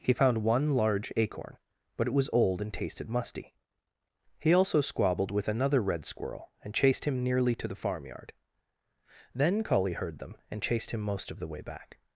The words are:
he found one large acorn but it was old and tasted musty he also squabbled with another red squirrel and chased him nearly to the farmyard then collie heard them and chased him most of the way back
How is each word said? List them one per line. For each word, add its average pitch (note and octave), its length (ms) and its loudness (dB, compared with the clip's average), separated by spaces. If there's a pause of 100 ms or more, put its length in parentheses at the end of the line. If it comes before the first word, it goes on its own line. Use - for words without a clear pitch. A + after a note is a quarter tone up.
he B2+ 120 2
found A#2+ 300 2
one C3+ 300 2
large G#2+ 420 2
acorn - 420 -2 (380)
but A#2 120 0
it A#2 60 0
was C3+ 200 2
old G2 280 4
and G#2 120 -4
tasted - 340 -6
musty - 460 -4 (840)
he D#3 140 4
also F3+ 280 4
squabbled F#2+ 480 0
with G2+ 180 0
another B2+ 340 2
red F2+ 220 0
squirrel - 480 -8 (120)
and G#2+ 100 -8
chased - 320 2
him C3 180 -2
nearly B2+ 320 2
to - 120 -6
the G2+ 80 -4
farmyard D#2 580 -6 (1000)
then F3 260 2
collie G2 320 2
heard E2 240 -4
them - 180 -12 (140)
and G#2+ 140 -4
chased - 280 -2
him A2 80 -2
most G#2 300 -4
of F#2 100 -8
the F2+ 80 -4
way D#2 140 -8
back - 380 -14 (160)